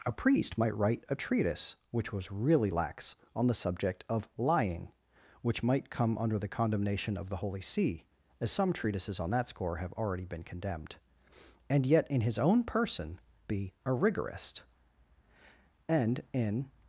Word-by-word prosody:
A - - 0
priest 270 - +3
might 110 -2 +2
write 105 +2 +1
a - - 0
treatise - - 0 0.2
which 115 -2 -2
was 100 -2 -6
really 110 +1 +3
lax 85 -2 -2 0.2
on 120 +2 +3
the 120 - +4
subject 90 -1 +1
of 115 -1 -2
lying, 115 - +1 0.5
which 115 -1 -1
might 130 +3 +1
come 115 -3 0
under 110 -1 0
the 105 0 -4
condemnation 105 -2 -1
of 100 -1 -9
the 100 - -4
Holy 100 0 -5
See, 145 - +1 0.3
as 115 - +1
some 195 -2 +4
treatises 100 - -1
on 85 - -3
that 125 0 +1
score 85 -3 -3
have 90 0 -7
already 95 -5 -3
been 85 -1 -10
condemned, 90 -3 -8 0.7
and 140 -1 +4
yet 150 -1 +5
in 135 -4 +2
his 115 -1 +2
own 210 +11 +5
person 95 - 0 0.3
be 100 -2 -4
a - - -1
rigorist. 195 - 0 1.3
And, 135 -5 +2
in 125 +2 -1
110 Hz, 165 wpm, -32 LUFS, 95-130 Hz, 1.3 s, yet